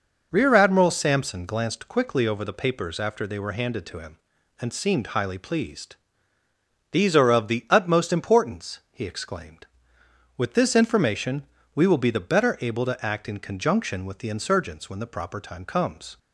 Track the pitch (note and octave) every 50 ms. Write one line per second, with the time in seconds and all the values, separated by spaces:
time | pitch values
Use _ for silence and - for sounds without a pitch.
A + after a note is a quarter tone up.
0 | _ _ _ _ _ _ D#3 F#3+ C4 C#4 B3 G3+ G3 G3 F#3+ F#3+ F3+ E3+ - -
1 | - D3+ C#3 C#3 C3+ - - F#2 F2 F2+ G#2+ A2 A#2 A2+ - _ - _ - A#3+
2 | B3+ - - C#3 A#2 A2 G#2+ G2+ G#2 G2+ F#2 - - C3 C3 - G2 E2+ D#2+ -
3 | G#2+ G#2+ - - A2 F#2+ G#2 G2+ G2 G#2 F#2+ A2+ B2 B2 A#2 G#2 F2+ - - E2+
4 | E2 D#2+ D#2 _ _ _ _ _ _ _ _ _ - - - - - G3+ G3 C#3
5 | G2+ - - A2 G2+ F#2+ F#2 F#2 - - E3+ D#3+ A#2 D2+ C#2 - - _ - _
6 | _ _ _ _ _ _ _ _ _ _ _ _ _ _ _ _ _ _ - D#3+
7 | G3+ G3 D#3 D3+ C3 A#2+ A#2+ A#2 A2 G#2 A2+ A#2+ _ _ F3+ G#3+ F3+ E3+ E3+ E3+
8 | E3+ - F3 E3+ - - A3 A#3 G#3+ D#3 - E2 - - - - _ _ _ -
9 | G#2+ F2 - - - - G2 E2+ D#2+ D#2+ D#2+ _ - _ _ _ _ _ _ _
10 | _ _ _ _ _ _ _ - B2 - _ A#3 B3+ A#3+ - A3+ A3+ - - G#3+
11 | D#3+ A2+ G2+ - - B2+ C3+ D3 C#3+ _ _ _ _ _ _ C#3 E3 G3 F3+ C3
12 | B2 A#2+ G#2+ G#2+ F2 _ D#3 G3+ A#3 B3 G3+ - B2+ A#2+ A2+ A#2+ B2 B2+ B2 -
13 | - G#2+ G#2 G#2+ - - G#2 G2 - - G2+ F#2 - D3 F#3 A3+ - - - F#2
14 | F#2 F#2+ F#2+ _ - A2 G#2 A2 - - F#3+ F#3+ - - D#2 D2+ - - F#2+ G2
15 | A#2 - - - F2 - - G#2 - - E2+ F2 F2+ - - F3+ E3+ G#2 D#2 -
16 | - - - _ _ _